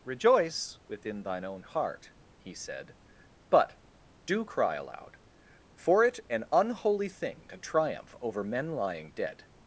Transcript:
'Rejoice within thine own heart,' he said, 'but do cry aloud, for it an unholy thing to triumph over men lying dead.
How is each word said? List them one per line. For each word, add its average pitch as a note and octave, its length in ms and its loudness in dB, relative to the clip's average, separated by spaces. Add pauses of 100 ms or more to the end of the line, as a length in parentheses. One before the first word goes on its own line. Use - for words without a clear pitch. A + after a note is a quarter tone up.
'Rejoice E3 840 2
within G#2 360 -8
thine F#2 220 -4
own F#2+ 180 -10
heart,' - 500 -4 (240)
he - 180 -14
said, - 400 -12 (540)
'but - 340 4 (420)
do G#3+ 200 -2
cry G2 320 0
aloud, - 420 -12 (560)
for G3+ 300 4
it A#3+ 160 0 (100)
an A2+ 220 -2
unholy G3+ 560 2
thing - 400 -8
to F#2 100 -18
triumph D3 640 -2
over G#2 240 -4
men B2+ 280 -4
lying F2+ 400 -4
dead. - 340 -6 (200)